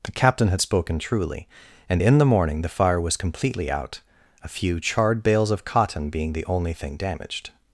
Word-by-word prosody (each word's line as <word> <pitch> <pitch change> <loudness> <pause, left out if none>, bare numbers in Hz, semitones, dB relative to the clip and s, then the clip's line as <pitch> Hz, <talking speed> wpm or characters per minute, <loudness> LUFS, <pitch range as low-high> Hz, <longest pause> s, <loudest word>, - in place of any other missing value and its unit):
The - - -8
captain 130 -3 +4
had 95 -1 +1
spoken 85 -5 0
truly, - - -4 0.4
and 90 -1 +1
in 120 +10 +6
the 145 - +7
morning 85 - +3
the 85 - -3
fire 90 0 +2
was 85 0 0
completely 105 - -4
out, - - -5 0.4
a - - -11
few 85 -3 -3
charred 110 +6 +1
bales 110 0 +3
of 105 - -2
cotton 75 -1 0
being 80 0 -4
the 80 0 -5
only 90 -2 -2
thing 75 -3 -10
damaged. 95 -1 -7
90 Hz, 195 wpm, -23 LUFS, 80-110 Hz, 0.4 s, the